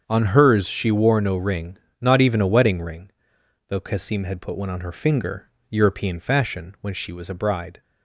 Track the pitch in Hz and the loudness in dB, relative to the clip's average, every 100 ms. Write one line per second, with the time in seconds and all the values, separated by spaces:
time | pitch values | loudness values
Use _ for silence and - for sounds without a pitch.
0 | _ 113 107 113 143 107 95 - 117 104 | _ 0 4 6 6 4 0 -2 0 4
1 | 110 110 98 95 95 90 85 95 _ _ | 4 4 0 -2 -2 -4 -6 -14 _ _
2 | 123 131 131 110 95 113 120 90 82 82 | 2 4 4 2 2 4 4 0 -6 -12
3 | 98 _ _ _ _ _ _ 98 - 101 | -18 _ _ _ _ _ _ -8 -4 -6
4 | - 104 92 92 - 92 98 90 87 - | -4 -6 -4 -8 -8 -8 -6 -6 -10 -4
5 | 156 143 95 95 _ _ _ 110 104 - | 0 0 -4 -10 _ _ _ 2 2 2
6 | 98 87 - 139 120 - 85 - 104 95 | -6 -4 -2 -2 -2 -8 -12 -10 -8 -8
7 | - 87 87 92 104 92 82 - _ _ | -10 -10 -10 -4 -2 -4 -8 -18 _ _